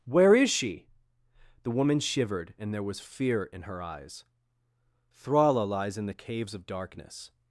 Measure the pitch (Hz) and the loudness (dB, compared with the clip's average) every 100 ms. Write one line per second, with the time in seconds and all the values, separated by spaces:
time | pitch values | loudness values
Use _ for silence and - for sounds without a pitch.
0 | - 147 190 233 269 - 117 82 _ _ | 2 6 8 8 6 2 -2 -6 _ _
1 | _ _ _ _ - _ 123 120 143 147 | _ _ _ _ -20 _ -4 0 2 2
2 | - 143 113 95 85 - 104 104 101 98 | 0 -2 -2 -2 -6 -10 -8 -4 -6 -8
3 | - - 131 113 95 95 90 90 87 76 | -14 -4 0 0 -4 -10 -12 -10 -10 -12
4 | 69 - _ _ _ _ _ _ _ _ | -14 -18 _ _ _ _ _ _ _ _
5 | _ _ - 147 151 127 101 101 101 101 | _ _ 0 4 4 4 0 -2 -4 -6
6 | 101 95 - 113 107 107 87 95 92 85 | -8 -8 -10 -8 -8 -10 -10 -10 -10 -14
7 | - - - _ _ | -18 -18 -20 _ _